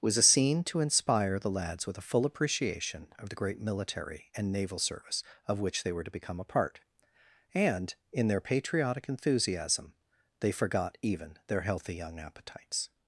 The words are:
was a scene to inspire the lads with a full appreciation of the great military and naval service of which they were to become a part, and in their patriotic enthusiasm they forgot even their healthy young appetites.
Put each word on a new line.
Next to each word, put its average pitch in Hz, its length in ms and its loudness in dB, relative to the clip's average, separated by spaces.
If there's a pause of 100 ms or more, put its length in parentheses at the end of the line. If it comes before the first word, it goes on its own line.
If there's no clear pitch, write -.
was 107 160 2
a 113 60 8
scene 143 400 6
to - 160 -4
inspire 107 600 2
the 104 100 -2
lads 87 360 -4
with 98 120 -6
a 98 40 -10
full 123 240 2
appreciation - 800 -2 (120)
of 104 100 -12
the - 60 -8
great 98 240 -4
military 95 760 -6
and 101 180 -2
naval 95 260 -2
service - 460 -4 (220)
of 104 120 0
which 98 240 -2
they 90 100 -2
were 85 120 -4
to - 60 -8
become - 280 -8
a 90 60 -8
part, - 360 2 (720)
and 117 440 0 (160)
in 113 160 4
their 98 120 4
patriotic 135 680 0
enthusiasm 107 880 0 (460)
they 104 120 4
forgot 92 500 0
even 80 340 -2 (120)
their 98 140 0
healthy 90 340 -2
young 82 220 -8
appetites. - 720 -10 (160)